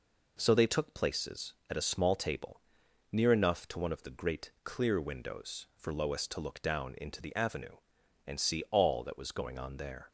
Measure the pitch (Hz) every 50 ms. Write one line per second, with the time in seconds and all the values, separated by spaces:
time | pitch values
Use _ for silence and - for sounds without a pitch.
0 | _ _ _ _ _ _ _ - - - 113 110 117 110 - - 151 - _ -
1 | - 76 - - - - - - - - - _ _ - - 78 - - - -
2 | 90 90 95 - - 85 71 - - - - - _ _ _ _ _ _ _ _
3 | _ _ - 107 113 120 120 107 98 87 87 - - _ - 90 85 82 80 -
4 | - 69 64 - - 85 80 - - - _ _ _ - - - 127 117 104 87
5 | 71 73 69 64 60 - - - - - - - - _ _ _ - - 78 73
6 | 76 73 71 69 - - - - 76 71 - - - 80 78 73 67 65 64 -
7 | - 76 - - - 78 - 107 113 113 - 71 62 - - - _ _ _ _
8 | _ _ _ _ _ - 71 - - - 82 80 71 _ - 104 92 78 65 60
9 | 62 67 - - 67 - - - 69 62 64 64 64 67 67 65 71 69 65 62
10 | - -